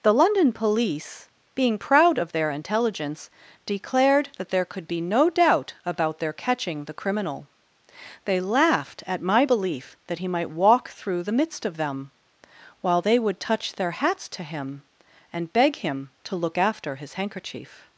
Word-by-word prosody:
The 210 0 +6
London 335 - +5
police, 220 -7 -2 0.2
being 245 -5 +1
proud 305 - +6
of 170 -1 -2
their 160 -2 0
intelligence, 155 -1 -3 0.4
declared 265 +7 +3
that 185 - -7
there 185 -1 +1
could 180 -2 -11
be 170 0 -3
no 220 - +3
doubt 345 -2 +3
about 160 -3 -2
their 155 -2 -3
catching 180 -9 -3
the 155 - -10
criminal. 195 -6 -4 0.8
They 190 -2 +1
laughed 260 - +2
at 185 -1 -4
my 215 +9 +4
belief 195 - -1
that 175 -1 -6
he 185 - -4
might 170 -2 -3
walk 205 +10 +4
through 180 -3 -5
the 210 +4 -2
midst 300 0 -1
of 185 -7 -4
them, 140 -3 -5 0.7
while 175 -1 +2
they 220 +5 +4
would 205 -5 -2
touch 225 0 -2
their 185 -3 -3
hats 310 - -1
to 180 - -9
him, 140 -3 -9 0.5
and 170 -1 -6
beg 280 +5 +4
him 135 -7 -5
to 190 - -5
look 170 -1 -3
after 185 -6 0
his 140 +1 -13
handkerchief. 195 0 -8
190 Hz, 165 wpm, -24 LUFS, 165-235 Hz, 0.8 s, The